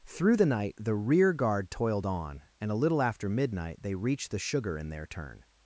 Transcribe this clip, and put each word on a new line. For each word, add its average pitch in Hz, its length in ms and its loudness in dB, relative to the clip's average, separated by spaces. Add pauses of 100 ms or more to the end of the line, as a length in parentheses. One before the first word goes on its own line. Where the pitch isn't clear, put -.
Through 214 320 4
the 202 80 6
night 107 320 2
the 107 180 0
rear 156 380 4
guard 107 380 0
toiled 107 340 -2
on 80 360 -4 (180)
and 107 100 -4
a 107 60 0
little 151 260 2
after 113 280 -2
midnight 98 520 -2
they 98 140 -4
reached 123 360 -4
the 104 80 -4
Sugar 104 380 -4
in 78 120 -8
their 78 180 -8
turn. 62 380 -12 (200)